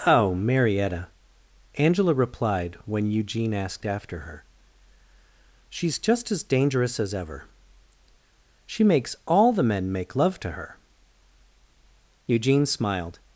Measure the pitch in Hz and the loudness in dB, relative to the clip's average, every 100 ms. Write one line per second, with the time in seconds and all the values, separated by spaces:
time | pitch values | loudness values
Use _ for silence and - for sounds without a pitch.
0 | 175 156 98 90 110 131 120 98 98 87 | 4 4 4 0 0 2 2 2 -2 -4
1 | 90 _ _ _ _ _ _ - 151 180 | -10 _ _ _ _ _ _ 0 2 2
2 | 185 131 123 - 113 95 87 - - 107 | 2 2 0 0 -2 0 -4 -10 -6 -2
3 | 104 107 104 113 113 104 95 - 110 98 | 0 -2 -2 -4 -2 -2 -6 -6 -6 -6
4 | - 85 76 76 _ _ _ _ - - | -6 -12 -12 -16 _ _ _ _ -20 -20
5 | - - _ _ _ _ _ - 170 - | -20 -20 _ _ _ _ _ -4 -4 -2
6 | - 233 - 185 - 131 139 131 123 - | 0 0 0 -4 0 2 2 2 0 -2
7 | 101 98 80 67 - _ _ - _ _ | -4 -4 -8 -12 -16 _ _ -20 _ _
8 | _ _ _ _ _ _ - - 220 156 | _ _ _ _ _ _ -16 2 4 4
9 | - - - 175 233 214 120 101 92 95 | 0 -12 0 4 4 4 2 2 -2 -4
10 | 90 127 175 185 90 82 80 - _ _ | -4 0 0 0 -8 -8 -14 -18 _ _
11 | _ _ _ _ _ _ _ _ _ _ | _ _ _ _ _ _ _ _ _ _
12 | _ _ - 117 123 139 143 - 104 95 | _ _ 0 0 4 2 2 0 -2 -2
13 | 85 - _ | -6 -12 _